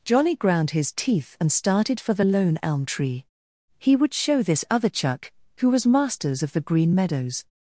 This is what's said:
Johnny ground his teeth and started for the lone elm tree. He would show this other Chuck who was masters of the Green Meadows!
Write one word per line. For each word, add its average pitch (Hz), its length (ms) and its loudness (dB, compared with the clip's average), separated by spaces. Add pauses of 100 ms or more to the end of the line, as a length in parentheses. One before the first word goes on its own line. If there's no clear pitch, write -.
Johnny 294 320 2
ground 170 360 0
his 151 200 -2
teeth - 480 -4
and 156 120 0
started 214 480 0
for - 140 -4
the 190 120 0
lone 196 380 2
elm 143 240 -2
tree. 131 400 -6 (520)
He 269 180 2
would 285 180 0
show 285 280 0
this 170 280 0
other 190 200 0
Chuck - 420 -4 (260)
who 254 120 2
was 247 160 2
masters 240 560 0
of 147 120 -4
the 160 80 0
Green 165 340 2
Meadows! 143 500 -2 (240)